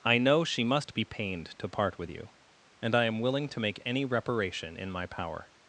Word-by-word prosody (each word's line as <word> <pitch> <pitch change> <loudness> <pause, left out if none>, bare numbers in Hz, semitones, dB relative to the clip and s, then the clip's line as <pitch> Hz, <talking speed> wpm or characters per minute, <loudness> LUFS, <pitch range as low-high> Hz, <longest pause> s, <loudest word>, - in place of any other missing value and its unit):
I 115 +1 +8
know 140 +6 +6
she 135 -6 +1
must 140 +5 +1
be 110 - +1
pained 95 -9 -6
to - - -6
part - - -1
with - - -7
you, - - -12 0.5
and 115 +1 +1
I 120 - +7
am 110 -1 +1
willing 135 +4 0
to 120 - -8
make 105 -2 -1
any 130 +3 0
reparation 110 -9 -1
in 95 0 -7
my 90 -1 -5
power. - - -8
115 Hz, 220 wpm, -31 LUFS, 100-130 Hz, 0.5 s, I